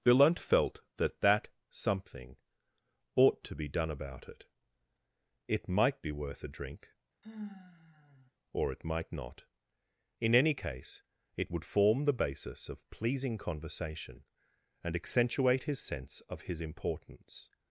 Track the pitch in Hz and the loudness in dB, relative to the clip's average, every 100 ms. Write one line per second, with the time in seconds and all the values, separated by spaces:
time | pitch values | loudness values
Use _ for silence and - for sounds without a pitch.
0 | 123 127 147 175 - 90 73 - _ - | 6 8 6 4 4 4 4 -4 _ -2
1 | 80 _ 101 104 - _ _ - - 95 | -2 _ 4 4 0 _ _ -4 0 -2
2 | - 67 64 67 _ _ _ _ _ _ | -4 -14 -14 -18 _ _ _ _ _ _
3 | _ - 135 - - 73 73 82 80 71 | _ 4 4 4 -10 -6 -2 -2 -2 -4
4 | 69 64 - - - _ _ _ _ _ | -6 -8 -14 -16 -20 _ _ _ _ _
5 | _ _ _ _ - 104 - 92 127 - | _ _ _ _ -4 -4 0 2 2 2
6 | 76 73 71 65 73 - 67 82 - _ | -6 -4 -6 -6 -10 -8 -10 -10 -18 _
7 | _ _ 214 220 208 190 180 170 165 156 | _ _ -16 -10 -10 -10 -20 -20 -20 -20
8 | 147 135 131 _ _ 82 73 67 80 80 | _ -20 -20 _ _ -4 -2 -4 -4 -4
9 | - 78 62 - _ _ _ _ _ _ | -4 -6 -8 -12 _ _ _ _ _ _
10 | _ _ 113 120 156 143 78 65 - - | _ _ 4 4 4 0 -6 -6 -10 -16
11 | _ _ _ - 95 85 - 104 101 123 | _ _ _ -6 -2 -4 0 4 4 4
12 | 143 127 76 71 - 62 - 69 _ - | 0 0 -2 -2 -8 -10 -10 -10 _ -4
13 | 113 135 131 110 - 76 76 - 80 78 | -2 0 -2 -2 -4 -4 -6 -6 -6 -6
14 | - 64 _ _ _ _ _ _ - - | -10 -14 _ _ _ _ _ _ -4 -2
15 | - 123 123 - 127 127 - 139 - 67 | 0 2 2 2 2 2 -2 -4 -4 -6
16 | 73 - - 87 - 82 80 - 90 80 | -6 -14 -10 -10 -6 -4 -4 -4 -4 -4
17 | - 60 - - - _ _ | -8 -20 -12 -14 -14 _ _